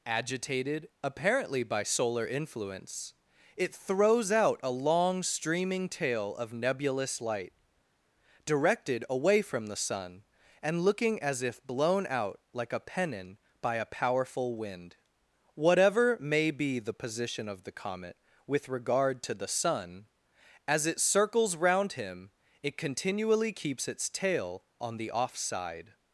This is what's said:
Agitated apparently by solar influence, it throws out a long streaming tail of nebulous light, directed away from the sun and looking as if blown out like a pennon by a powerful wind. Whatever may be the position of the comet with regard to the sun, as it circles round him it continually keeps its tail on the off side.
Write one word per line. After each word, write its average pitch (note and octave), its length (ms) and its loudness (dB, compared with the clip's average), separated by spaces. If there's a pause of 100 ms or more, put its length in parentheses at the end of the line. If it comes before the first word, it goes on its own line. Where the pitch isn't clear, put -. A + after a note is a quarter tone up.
Agitated C3 840 -2 (140)
apparently C#3+ 580 0
by G#2+ 220 0
solar A#2 420 0
influence, G#2 880 -8 (420)
it F3+ 200 -2
throws G#3 560 4
out G#3 320 4
a C3 80 0
long E3+ 500 2
streaming F#3 680 -2
tail A2+ 500 -2
of A2+ 140 -6
nebulous C3 720 -2
light, G#2+ 320 -4 (920)
directed D3 640 2
away E3+ 320 4
from A#2+ 240 -4
the G#2 100 -8
sun F#2+ 500 -6 (360)
and E3 200 0
looking G#3+ 420 2
as C#3 180 0
if B2 240 -4
blown E3 420 2
out A#2 340 -2 (100)
like A#2+ 220 -4
a A#2 80 -2
pennon G2 580 -6 (220)
by A#2 160 0
a A2 80 -2
powerful B2+ 720 0
wind. F#2 400 -10 (560)
Whatever G3 680 6
may D3+ 320 2
be C3+ 280 -2
the G#2+ 140 -4
position A#2 540 -6
of F#2+ 160 -8
the G2 80 -10
comet F#2 460 -10 (280)
with C#3 220 0
regard C3 560 0
to A#2+ 120 -4
the G2 120 -6
sun, G2+ 600 -2 (600)
as D3 180 2
it E3 140 -2
circles G#3 560 2
round F3+ 380 2
him F#2+ 380 -10 (300)
it C#3+ 180 -4
continually G#3+ 760 0
keeps C#3 340 -4
its - 220 -6
tail A2+ 560 -2 (160)
on A#2 160 -4
the A2 140 -4
off B2 260 -2
side. F2+ 580 -6 (200)